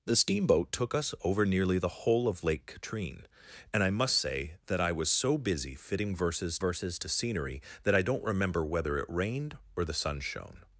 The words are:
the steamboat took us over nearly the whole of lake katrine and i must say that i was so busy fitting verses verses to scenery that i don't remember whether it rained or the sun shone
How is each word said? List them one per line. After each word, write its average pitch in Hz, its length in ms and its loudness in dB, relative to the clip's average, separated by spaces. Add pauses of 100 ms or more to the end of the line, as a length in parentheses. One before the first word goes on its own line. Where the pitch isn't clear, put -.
the 117 100 2
steamboat 98 560 4
took - 240 -2
us 147 180 -2 (100)
over 98 220 2
nearly 95 320 4
the 87 100 2
whole 117 400 2
of 92 160 -2
lake 80 220 0
katrine - 640 -10 (440)
and 107 120 2
i 95 80 4
must 120 260 2
say 69 480 -2
that 90 160 0
i 87 100 2
was 80 200 0
so 139 260 2
busy 76 380 -2
fitting 101 400 -4
verses 85 420 -2
verses 90 420 -2
to - 100 -8
scenery 73 520 -2 (220)
that 101 120 4
i 98 60 6
don't 120 240 0
remember 95 400 2
whether 76 320 0
it 69 140 -2
rained 117 480 -2 (180)
or 90 80 0
the 78 80 -4
sun 73 280 -2
shone - 420 -10 (160)